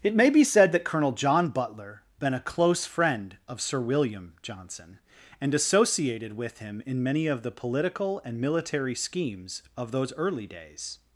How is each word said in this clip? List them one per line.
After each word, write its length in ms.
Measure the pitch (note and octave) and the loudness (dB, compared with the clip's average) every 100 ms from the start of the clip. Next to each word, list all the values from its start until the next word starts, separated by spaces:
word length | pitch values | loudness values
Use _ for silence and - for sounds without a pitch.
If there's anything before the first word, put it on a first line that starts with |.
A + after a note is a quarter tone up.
It 120 | B3+ | 2
may 160 | A3+ C4 | 6 6
be 120 | D4+ | 8
said 280 | C#4+ G#3 F#3+ | 6 8 8
that 120 | E3+ | 6
Colonel 280 | - D#3+ C#3+ | 0 0 0
John 380 | B2 C#3 D#3+ E3+ | 0 2 4 2
Butler 520 | C3 A#2 A2 G2+ G#2+ _ _ | -2 -4 -8 -16 -18 _ _
been 140 | C#3 | -4
a 60 | B2+ | -2
close 460 | - - E3+ F3 | -6 2 4 4
friend 520 | - - E3 A#2 F#2+ - - | -2 0 0 0 -8 -16 -16
of 140 | B2 | -8
Sir 180 | - C3+ | -4 -2
William 540 | A#2 C#3+ C3 G#2 F2 D#2+ | 0 2 0 -2 -14 -16
Johnson, 580 | - F#2+ F2 - E2 G2 _ - - - | -14 -14 -14 -16 -18 -20 _ -20 -20 -4
and 140 | C#3 | 0
associated 840 | D3 - G3 A#3 - C#3 A2+ A2 G#2+ | 0 4 4 4 2 -2 -2 -8 -6
with 200 | A#2 - | -8 -8
him 240 | G#2+ G#2 C3+ | -12 -10 -4
in 160 | C3 | -2
many 240 | B2+ D3 D#3 | 0 0 0
of 160 | C3 | -2
the 80 | A#2 | -6
political 720 | - A#2+ C3 F3+ - G3 G3 | -6 -4 -2 -2 -2 -4 -4
and 160 | B2 A#2 | -8 -4
military 560 | C3+ D#3+ E3 D3 C3 | 0 0 -2 -4 -2
schemes 680 | A#2+ - F3+ D3+ F#2+ F2+ - - - | -4 -6 -4 -4 -6 -12 -14 -12 -10
of 140 | A#2 | -4
those 220 | C3 C3 | -2 -2
early 340 | - F#3 D3 G2+ | -4 -4 -4 -8
days. 520 | E2+ D#2 - - - _ | -14 -16 -14 -14 -14 _